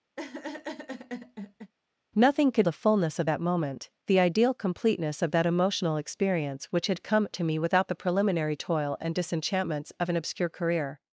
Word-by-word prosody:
Nothing 275 +4 +5
could 220 -6 +3
the 175 - +2
fullness 175 -3 +1
of 170 - -1
that 155 -2 0
moment, 170 -6 -2 0.2
the 190 -2 +4
ideal 220 +9 +4
completeness 180 - -2
of 165 -2 0
that 170 -1 +3
emotional 175 -1 +1
experience 150 -3 -2
which 175 +1 -1
had 185 -3 -2
come 215 -1 +1
to 180 - -6
me 160 -1 0
without 185 +4 +2
the 180 - -3
preliminary 175 -5 0
toil 150 -4 -2
and 165 0 -4
disenchantments 170 -2 -2
of 175 0 -2
an 170 - +1
obscure 170 +2 -3
career. 160 -5 -3
175 Hz, 155 wpm, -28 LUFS, 160-190 Hz, 0.2 s, Nothing